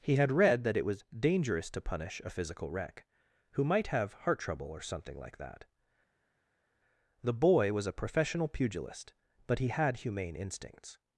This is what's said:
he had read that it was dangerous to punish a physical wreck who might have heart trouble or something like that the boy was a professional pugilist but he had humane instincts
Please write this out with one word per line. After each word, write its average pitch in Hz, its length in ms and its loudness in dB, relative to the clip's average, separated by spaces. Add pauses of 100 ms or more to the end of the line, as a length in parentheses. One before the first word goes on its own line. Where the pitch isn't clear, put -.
he 143 140 2
had 139 160 4
read 135 320 6
that 110 140 2
it 71 80 2
was 98 180 -2 (140)
dangerous 127 520 2
to - 120 -6
punish - 440 -4
a - 60 -6
physical 80 400 -4
wreck 87 340 -8 (460)
who 139 120 0
might 190 240 2
have 107 260 -2
heart - 260 0
trouble 73 280 -6
or 78 140 -10
something 73 360 -8
like 65 200 -10
that - 280 -12 (1600)
the 120 120 0
boy 117 400 6
was 104 120 0
a 95 60 0
professional - 560 0
pugilist 98 680 -4 (320)
but 120 140 0
he 131 80 0
had 131 300 0
humane 95 400 -4
instincts - 640 -10 (180)